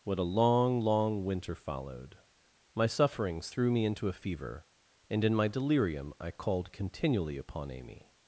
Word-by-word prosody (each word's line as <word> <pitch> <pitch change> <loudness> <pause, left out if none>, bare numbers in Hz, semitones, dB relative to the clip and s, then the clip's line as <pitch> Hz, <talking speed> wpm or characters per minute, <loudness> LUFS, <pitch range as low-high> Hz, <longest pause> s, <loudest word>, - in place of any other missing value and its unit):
What 100 -2 -2
a 95 - +1
long, 120 +6 +4
long 110 -2 +2
winter 95 -2 -3
followed. 65 -1 -10 0.6
My 115 0 +3
sufferings 110 - 0
threw 125 -1 +1
me 120 -2 +3
into 105 0 -1
a 95 - -1
fever, 90 -4 -8 0.4
and 105 0 0
in 110 0 +4
my 105 -1 +3
delirium 105 - 0
I - - -6
called 90 0 -3
continually 100 - -1
upon 70 +1 -9
Amy. 65 -2 -15
105 Hz, 160 wpm, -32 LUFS, 85-115 Hz, 0.6 s, long